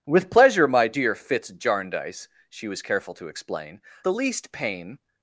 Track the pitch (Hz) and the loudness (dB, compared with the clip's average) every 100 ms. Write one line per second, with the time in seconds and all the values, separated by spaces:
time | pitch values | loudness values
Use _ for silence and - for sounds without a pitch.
0 | - 170 185 226 269 202 143 127 113 139 | 4 2 4 6 6 6 4 4 2 0
1 | 120 98 - 127 - 90 120 101 92 85 | -2 -2 -4 -4 -4 -6 -2 -2 -2 -8
2 | 71 - - _ _ - 110 95 - 101 | -8 -14 -20 _ _ -12 -10 -10 -4 -4
3 | - 87 82 - - 85 76 92 _ - | -4 -14 -14 -14 -10 -10 -10 -18 _ -6
4 | 185 208 269 220 - - 123 90 87 143 | -4 -2 -4 -4 -12 -8 -6 -6 -12 -18
5 | _ _ | _ _